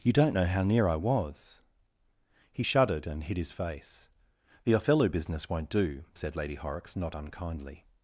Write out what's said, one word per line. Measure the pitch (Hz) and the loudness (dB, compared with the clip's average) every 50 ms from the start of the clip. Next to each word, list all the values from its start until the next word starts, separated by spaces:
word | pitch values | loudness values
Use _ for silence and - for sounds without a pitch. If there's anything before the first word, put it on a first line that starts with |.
| - | 4
You | 120 120 | 4 6
don't | 143 151 151 123 | 6 4 6 4
know | 95 90 | 2 2
how | 87 90 98 95 | 2 2 2 2
near | 98 107 120 107 | 4 4 4 4
I | 87 80 | 4 2
was," | 78 87 113 135 120 85 73 69 - - - - - _ _ _ _ _ _ _ _ _ _ _ _ _ _ _ _ _ _ _ | 2 0 0 0 0 0 -4 -8 -12 -18 -20 -20 -20 _ _ _ _ _ _ _ _ _ _ _ _ _ _ _ _ _ _ _
He | - | -4
shuddered | 120 - - 135 131 107 85 78 - | -4 2 4 4 4 4 2 -2 -2
and | 82 76 78 | -6 -6 -6
hid | 76 78 101 90 | -4 -4 -4 -4
his | 82 - | -4 -4
face. | - - 92 85 76 69 - - - - - _ _ _ _ _ _ _ _ _ _ _ _ | -6 -6 -6 -6 -6 -8 -12 -16 -16 -18 -18 _ _ _ _ _ _ _ _ _ _ _ _
"The | 117 | 2
Othello | 110 107 - - 151 156 127 92 | 2 2 4 4 4 4 4 2
business | 80 85 80 - 82 78 - - | 2 -2 -2 -2 -6 -6 -4 -4
won't | 87 82 78 - | -4 -4 -4 0
do," | - 104 98 78 69 67 - _ | 2 2 2 2 -2 -8 -14 _
said | _ - - 76 73 | _ -8 -8 -6 -6
Lady | 80 76 73 73 | -6 -6 -6 -8
Horrocks | 71 - 73 71 87 - - - | -8 -6 -8 -8 -8 -10 -8 -6
not | 98 87 82 78 | -6 -6 -6 -6
unkindly. | 76 73 76 - - 90 85 82 73 69 69 73 - _ _ _ _ | -8 -10 -10 -10 -8 -8 -6 -6 -8 -10 -12 -16 -18 _ _ _ _